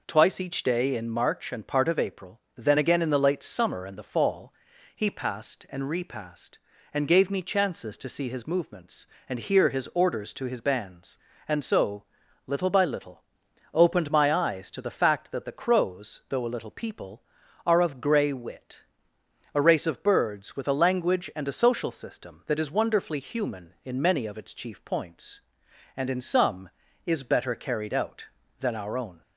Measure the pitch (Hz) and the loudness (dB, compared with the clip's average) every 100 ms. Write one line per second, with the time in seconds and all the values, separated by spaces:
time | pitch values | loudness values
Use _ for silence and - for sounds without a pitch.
0 | - 156 170 - 185 - - 120 135 123 | 4 4 4 2 -4 -2 0 2 0 0
1 | 117 113 127 - - 117 - 135 147 147 | -2 0 0 -2 -8 -10 0 2 2 0
2 | 107 - 90 107 _ - 117 143 151 170 | -2 -4 -18 -18 _ -2 2 4 4 2
3 | 165 143 139 143 - - 226 98 95 98 | 2 4 4 2 -4 -2 -2 -2 -8 -12
4 | - 170 135 92 98 _ _ _ - _ | -6 0 0 -2 -14 _ _ _ -20 _
5 | 208 - 120 101 - - - 139 139 170 | -4 -2 -6 -4 -10 -12 -10 -6 -4 -6
6 | 175 117 90 90 - - _ _ _ 147 | -6 -12 -12 -16 -18 -20 _ _ _ -4
7 | 147 180 190 196 185 202 202 175 110 - | 4 4 4 -2 -2 -2 -2 -2 -8 -6
8 | 131 - 131 123 127 180 - 95 87 - | -6 -4 -4 -6 -4 -4 -6 -14 -8 -8
9 | - - - 127 - 196 156 131 127 175 | -8 -20 -8 -8 2 4 4 2 -2 2
10 | 180 123 104 - 127 123 139 131 95 87 | 2 0 -6 -4 -6 -2 -2 -2 -4 -10
11 | - - _ _ - 151 - 190 113 104 | -10 -10 _ _ -4 -2 2 2 2 -2
12 | _ _ _ _ - 139 180 190 175 107 | _ _ _ _ -6 -2 2 2 2 -2
13 | 92 87 _ _ _ _ _ 156 170 175 | -10 -20 _ _ _ _ _ 6 6 6
14 | 147 151 143 165 151 95 - - 117 - | 2 2 4 2 0 -4 -8 -8 -8 2
15 | 165 151 - 127 120 - - 233 107 92 | 2 2 -4 -8 -8 -8 2 2 2 -4
16 | 107 - _ 135 120 117 110 - 226 214 | -10 -12 _ -4 -2 -6 -8 -8 -8 -8
17 | 98 107 _ _ _ _ - 170 175 131 | -12 -12 _ _ _ _ 2 2 2 -2
18 | 143 147 147 131 117 85 _ - _ _ | 2 4 2 -2 -8 -12 _ -20 _ _
19 | _ _ _ _ _ 147 147 160 165 131 | _ _ _ _ _ 4 6 6 2 0
20 | 202 185 113 101 101 - 139 139 170 185 | 2 4 2 -4 -8 -6 -2 4 4 4
21 | 175 180 - - 139 - 240 247 131 - | 0 0 -2 -6 -4 4 4 4 -4 -6
22 | 104 - 87 80 - 151 147 175 226 208 | -12 -12 -14 -16 -4 -2 0 0 2 0
23 | - 151 - 233 175 95 87 _ 131 127 | 0 -6 -4 -4 -4 -6 -14 _ -6 0
24 | 165 170 107 101 - - 120 101 - 170 | 2 2 -2 -6 -10 -8 -10 -10 -6 -6
25 | 87 82 - - _ _ _ - - - | -6 -10 -10 -10 _ _ _ -20 -16 -6
26 | 131 127 - 262 160 95 95 _ _ _ | -4 -2 2 4 2 0 -14 _ _ _
27 | - 160 127 131 127 113 - 113 107 131 | -2 -2 2 0 0 -6 -4 -4 -2 -4
28 | 113 - - _ _ _ 127 110 104 123 | -4 -8 -20 _ _ _ -4 -4 -4 -4
29 | 110 87 _ | -6 -12 _